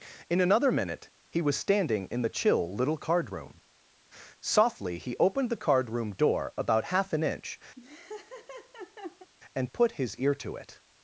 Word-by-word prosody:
In 175 Hz, +2 st, +3 dB
another 210 Hz, +9 st, +5 dB
minute -, -, -3 dB, 0.2 s
he 170 Hz, -, 0 dB
was 145 Hz, -2 st, +2 dB
standing 145 Hz, -, +1 dB
in 120 Hz, 0 st, -3 dB
the 115 Hz, -, 0 dB
chill 85 Hz, +3 st, +1 dB
little 130 Hz, +8 st, 0 dB
card 170 Hz, +3 st, -1 dB
room. -, -, -11 dB, 0.8 s
Softly 105 Hz, -, +2 dB
he 125 Hz, +4 st, -7 dB
opened 245 Hz, +7 st, +2 dB
the 235 Hz, -, -2 dB
card 130 Hz, -, +2 dB
room 115 Hz, -2 st, -4 dB
door 95 Hz, -, +1 dB
about 110 Hz, +9 st, 0 dB
half 195 Hz, 0 st, +1 dB
an 155 Hz, 0 st, 0 dB
inch, -, -, -4 dB, 2.0 s
and 130 Hz, -1 st, -3 dB
put 235 Hz, -1 st, +3 dB
his 125 Hz, -7 st, -4 dB
ear 140 Hz, +2 st, +2 dB
to 140 Hz, -, -8 dB
it. -, -, -15 dB
145 Hz, 160 wpm, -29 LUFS, 120-190 Hz, 2.0 s, another